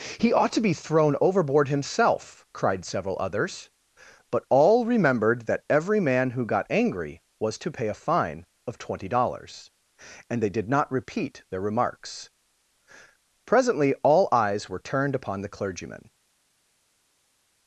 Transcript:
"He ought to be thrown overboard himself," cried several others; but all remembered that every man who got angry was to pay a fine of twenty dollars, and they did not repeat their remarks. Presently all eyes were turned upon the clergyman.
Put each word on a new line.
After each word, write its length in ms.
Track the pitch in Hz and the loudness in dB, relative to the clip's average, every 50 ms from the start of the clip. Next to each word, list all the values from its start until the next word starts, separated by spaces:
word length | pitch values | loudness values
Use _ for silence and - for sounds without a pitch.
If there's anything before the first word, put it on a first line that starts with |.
| - - - | -12 -14 -4
"He 160 | - - 233 240 | 0 0 2 4
ought 180 | 240 - - - | 4 2 2 0
to 120 | 285 220 | 0 2
be 80 | 202 156 | 2 0
thrown 420 | - - - 151 160 156 151 143 - | 0 -4 2 4 4 4 4 4 4
overboard 460 | 143 175 190 196 165 139 135 151 143 | 4 4 4 2 0 4 4 2 4
himself," 800 | 127 147 139 135 - - - 233 190 - - - - - - _ _ - | 4 0 -2 -2 -2 0 2 2 2 2 0 -4 -18 -20 -20 _ _ -8
cried 320 | - - 110 98 95 85 | -2 0 0 0 -2 -6
several 320 | - - 104 87 95 90 - | -6 -6 -4 -4 -4 -4 -4
others; 500 | 90 92 85 104 151 196 - - - _ _ _ _ _ _ _ - - - _ _ _ | -4 -4 -2 -2 -4 -4 -6 -14 -18 _ _ _ _ _ _ _ -20 -20 -20 _ _ _
but 120 | - 113 - _ | -4 -4 0 _
all 340 | 123 131 151 185 220 247 233 | 4 6 6 6 6 4 2
remembered 600 | 220 247 226 175 139 127 117 107 110 120 123 113 | 2 2 4 4 4 4 4 2 2 2 0 -2
that 200 | - 101 - _ - | -4 -4 -4 _ 0
every 300 | 135 151 160 190 214 214 | 0 0 2 0 0 0
man 320 | 185 139 127 127 131 127 | 2 2 2 2 0 -2
who 120 | 113 127 123 | -2 -4 -4
got 220 | 104 113 101 - - | -2 -2 -2 -2 0
angry 500 | 131 196 247 226 117 90 82 73 78 - _ _ _ _ | 0 0 0 0 -2 -4 -8 -8 -10 -16 _ _ _ _
was 200 | 107 110 107 - | -4 -4 -4 -6
to 100 | - 180 | -10 -10
pay 180 | 139 - 120 | -6 -4 -6
a 60 | 107 98 | -6 -6
fine 540 | - - - 165 170 117 85 73 82 85 _ _ _ _ | -6 -4 -2 0 0 0 -2 -6 -10 -16 _ _ _ _
of 140 | - 113 _ | -12 -12 _
twenty 280 | - - 101 92 98 | -8 -8 -8 -8 -6
dollars, 600 | 92 120 123 123 95 71 - - - - - - - _ _ _ _ _ _ - - - - - | -2 0 0 0 0 -4 -8 -14 -18 -20 -20 -20 -20 _ _ _ _ _ _ -20 -20 -20 -20 -8
and 140 | _ 120 113 | _ -2 -2
they 80 | 110 104 | -2 0
did 180 | 90 113 92 | -2 -4 -2
not 240 | 104 135 143 151 - | 0 0 0 0 0
repeat 520 | 131 127 - - - 233 170 - - - _ _ | -4 -6 -4 -4 -6 -6 -6 -6 -8 -16 _ _
their 100 | 92 92 | -8 -6
remarks. 720 | 98 104 104 117 120 85 - _ - - - - - _ _ _ _ _ _ _ _ _ _ _ _ _ - - - _ _ _ _ _ _ _ _ | -4 -2 0 0 -2 -2 -4 _ -16 -16 -16 -16 -18 _ _ _ _ _ _ _ _ _ _ _ _ _ -20 -20 -20 _ _ _ _ _ _ _ _
Presently 480 | - 202 240 262 247 175 143 147 139 135 - | 2 2 2 4 2 0 2 0 0 0 2
all 260 | - 135 151 180 196 - | 2 4 4 4 4 4
eyes 360 | - 120 110 104 101 104 - | 2 2 2 0 -2 -4 -6
were 120 | - 92 90 | -8 -12 -10
turned 340 | _ - - 135 139 143 131 | _ -6 -4 -2 -2 -2 -4
upon 280 | 127 - - 98 98 | -4 -6 -6 -8 -8
the 80 | 98 98 | -8 -10
clergyman. 600 | - - 107 98 92 85 85 65 50 50 - - _ _ _ _ _ _ _ _ _ _ _ _ _ _ _ _ _ _ _ _ _ _ _ _ _ _ _ _ _ _ _ | -8 -6 -6 -6 -6 -8 -12 -14 -14 -16 -18 -20 _ _ _ _ _ _ _ _ _ _ _ _ _ _ _ _ _ _ _ _ _ _ _ _ _ _ _ _ _ _ _